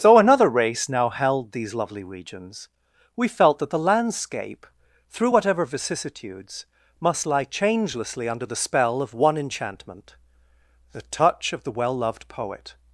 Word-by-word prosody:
"So 220 +2 +10
another 230 +1 +8
race 115 +2 0
now 125 -2 +1
held 135 -2 -1
these 115 -1 -8
lovely 105 -3 -6
regions, 90 +1 -15 0.5
we 245 +1 0
felt 200 -10 +4
that 150 - -4
the 165 - -1
landscape, 210 +7 -1 0.5
through 235 +2 0
whatever 195 -7 +3
vicissitudes, 95 -8 -8 0.4
must 170 -3 0
lie 140 -2 +1
changelessly 195 - -2
under 115 +2 -5
the 120 - -9
spell 125 +1 +1
of 140 - -8
one 155 +7 +3
enchantment, 125 - -9 0.8
the - - -12
touch - - +1
of - - -9
the - - -6
well 120 +2 -2
loved 115 -3 -5
poet. - - -11
130 Hz, 150 wpm, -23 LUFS, 115-190 Hz, 0.8 s, So